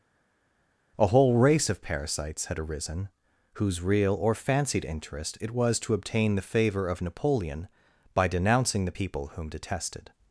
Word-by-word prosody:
A - - +5
whole 130 0 +6
race 145 +5 +6
of 90 - -3
parasites 75 +2 -4
had 90 -2 -6
arisen, 80 +4 -6 0.5
whose 95 -4 -2
real 100 +1 +3
or 110 +2 +1
fancied 135 -2 0
interest 75 0 -8
it 110 +1 -6
was 120 -2 +2
to 110 - -1
obtain 105 +2 0
the 95 - -1
favor 100 -3 +1
of 90 0 -4
Napoleon 90 - -2 0.5
by 95 -1 +4
denouncing 105 +3 +2
the 90 - -4
people 90 -7 -6
whom 80 0 -10
detested. - - -7
95 Hz, 150 wpm, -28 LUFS, 85-115 Hz, 0.5 s, whole